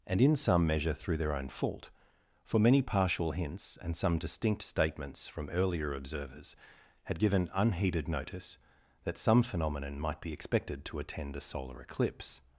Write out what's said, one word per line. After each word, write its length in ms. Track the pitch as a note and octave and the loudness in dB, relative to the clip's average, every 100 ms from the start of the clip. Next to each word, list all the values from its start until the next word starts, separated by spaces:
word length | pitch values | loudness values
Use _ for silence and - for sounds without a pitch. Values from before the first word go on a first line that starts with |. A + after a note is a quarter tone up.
And 160 | - F#2+ | -2 4
in 140 | C#3 | 6
some 320 | D3+ - F2 E2 | 6 6 6 4
measure 260 | D#2 D#2+ | 2 0
through 240 | D2 - D#2+ | -2 -2 0
their 180 | D#2 | 0
own 120 | C#2+ C2+ | -2 -4
fault, 420 | - B2+ - - _ _ _ _ _ | -4 -4 -4 -16 _ _ _ _ _
for 160 | - A2 | 0 4
many 220 | A2+ C3+ | 6 6
partial 500 | C3 G2+ F#2 - E2 | 4 2 2 2 -2
hints 460 | D2+ D2+ D#2+ - - | 0 -4 -2 -4 -4
and 140 | E2 | -2
some 220 | E2 F#2 E2 | 2 2 2
distinct 460 | D#2+ - A2 G#2 | 0 0 0 0
statements 680 | - - D#2+ D#2 C#2+ - - | -2 0 0 0 -10 -8 -8
from 220 | - D2+ | -8 -4
earlier 440 | F2+ F#2+ F2 D2+ | 0 0 0 -2
observers 600 | C#2 C#2 D2+ C#2 D2+ C#2+ - - - _ _ | -4 -6 -8 -8 -8 -10 -10 -18 -20 _ _
had 160 | - F2+ | -8 0
given 300 | G2+ F#2+ F2+ | 2 2 2
unheeded 540 | F#2+ A2 F2 G2 E2 D2+ | 2 0 2 0 0 -2
notice 500 | D2+ - F#2 - - _ _ _ _ | -4 -4 -8 -8 -8 _ _ _ _
that 140 | - - | -6 0
some 260 | - A#2 | 4 4
phenomenon 560 | A#2 F2 D#2 D2 C#2 C#2+ | 4 0 -2 -2 -6 -4
might 220 | D#2 D#2 | -4 -4
be 120 | E2 | -8
expected 520 | D2+ - A2+ - C#2+ - | -6 -2 -2 -2 -8 -6
to 140 | D2 | -8
attend 360 | C#2+ - D2 C#2 | -6 -6 -6 -4
a 60 | |
solar 400 | - D2 C2 B1+ | -4 -4 -8 -12
eclipse. 600 | - - A#2+ - - - _ | -12 -2 -2 -2 -8 -8 _